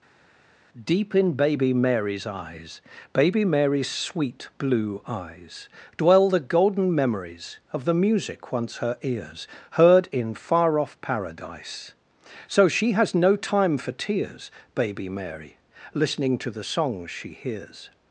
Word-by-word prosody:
Deep 190 - -1
in 190 -3 +4
baby 140 -1 +1
Mary's 115 -5 0
eyes, 80 -5 -11 0.3
Baby 175 +11 +3
Mary's 145 -6 +1
sweet 145 -8 -5
blue 110 -7 -1
eyes, - - -11 0.3
Dwell 190 +4 +6
the 185 -2 +2
golden 185 +5 +2
memories 95 - -3
Of 145 -4 -6
the 170 - +3
music 200 -2 -1
once 115 -2 -4
her 120 0 -4
ears 85 - -6 0.3
Heard 180 +3 +7
in 115 -4 -3
far 165 +3 +2
off 145 - -7
Paradise; - - -8 0.6
So 200 -1 +6
she 220 +7 +1
has 220 -2 +1
no 185 +3 +5
time 195 -6 +1
for 125 -1 -7
tears, 205 - -5 0.2
Baby 100 -2 -3
Mary, 80 -6 -10 0.4
Listening 140 -3 0
to 125 - -6
the 105 -1 -10
songs 115 - -3
she - - -9
hears. - - -11
140 Hz, 135 wpm, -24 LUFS, 110-180 Hz, 0.6 s, Heard